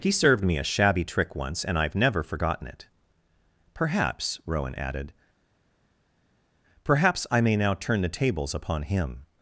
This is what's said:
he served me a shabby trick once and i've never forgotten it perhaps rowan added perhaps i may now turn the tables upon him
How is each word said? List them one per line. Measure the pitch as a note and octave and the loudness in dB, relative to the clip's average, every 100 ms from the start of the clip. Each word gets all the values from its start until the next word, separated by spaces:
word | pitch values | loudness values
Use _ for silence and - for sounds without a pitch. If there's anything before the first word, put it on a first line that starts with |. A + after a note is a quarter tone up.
he | F#3+ | 0
served | G3 D3+ A#2+ | 2 4 4
me | F#2+ D2+ | 2 0
a | |
shabby | C#2 - G2+ F2+ | -2 4 4 4
trick | E2 - E2+ | -2 -2 -2
once | - C2+ E2 | -4 -8 -6
and | - E2 | -4 -2
i've | D2+ | 0
never | F#2+ B2+ F#2 | 2 2 0
forgotten | D2+ D2+ E2 - C2 | -4 -4 -2 -4 -10
it | - - _ _ _ _ _ _ _ _ | -16 -20 _ _ _ _ _ _ _ _
perhaps | - D#3+ F#3 D#2+ - - - - | -6 -2 0 -2 -4 -8 -8 -4
rowan | D#2+ C2+ - | -4 -4 -6
added | C2+ C2+ C#2+ _ _ _ _ _ _ _ _ _ _ _ _ _ _ _ _ _ | -6 -6 -10 _ _ _ _ _ _ _ _ _ _ _ _ _ _ _ _ _
perhaps | - C#3+ F3+ - - | 2 4 4 0 0
i | A#2+ | 4
may | A#2 G#2+ | 4 4
now | G2+ | 2
turn | F#2+ - A2 | 0 0 0
the | F2+ | 0
tables | - C3 D#2 C#2+ | 0 -2 0 -4
upon | D#2 - D#2+ | -6 -4 -4
him | D2 F#2+ D2 B1 - _ | 0 -2 -2 -6 -18 _